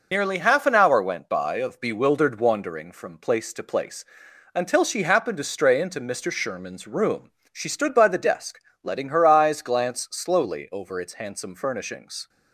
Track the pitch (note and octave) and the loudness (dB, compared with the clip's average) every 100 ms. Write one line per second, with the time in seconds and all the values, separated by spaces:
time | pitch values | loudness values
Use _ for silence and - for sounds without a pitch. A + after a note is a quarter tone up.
0 | _ F#3+ F#3+ F#3+ F#3+ C#4+ C#4+ A3+ F#3 B2 | _ -2 -2 0 2 4 4 6 6 6
1 | F#2 F2 - D#2+ D2 F#2+ B2+ - A#2+ G#2+ | 2 -6 -2 -2 -2 -2 -4 -6 -6 0
2 | C3+ C#3+ D3 G#2+ A#2 G#2+ F#2 D#2+ E2+ - | 2 4 0 2 0 0 -4 -10 -12 -16
3 | G2 E2 - A#2 - - - G#2 - - | -16 -10 -2 -2 -2 -14 -4 -4 -4 -12
4 | - - - - _ F3+ F3+ D#4+ F4 A3+ | -20 -20 -20 -20 _ -6 0 0 2 -2
5 | D#3+ G#3 A#3+ F3+ C3+ - C#3 B2+ F3+ C#3+ | 0 0 0 -6 -8 2 2 4 0 -6
6 | B2 B2+ F3 - A2+ F#2 F#2 F#2 - C3+ | -8 -6 -6 -6 -8 -8 -12 -14 -10 -2
7 | G3+ F#2+ - _ _ - D#3+ - D4 B3 | -2 -2 -8 _ _ -12 -10 -4 2 6
8 | G#3+ F3 - - - - _ _ - F#2+ | 6 4 0 -2 -6 -16 _ _ -8 -6
9 | C3+ D#3+ E3 D#3 D#3 D3+ - B2 B2 A#2+ | -2 4 6 6 4 0 -2 0 0 -4
10 | - - - F3+ A#2 D2+ C#2 G2 F#2 F#2 | -10 -8 0 0 0 -6 -8 -12 -8 -8
11 | F2 - G#2 G2+ G2+ F2+ C#3 A#2 - D2+ | -8 -10 -12 -10 -12 -6 -6 -6 -8 -12
12 | G#1+ - - _ _ | -12 -14 -16 _ _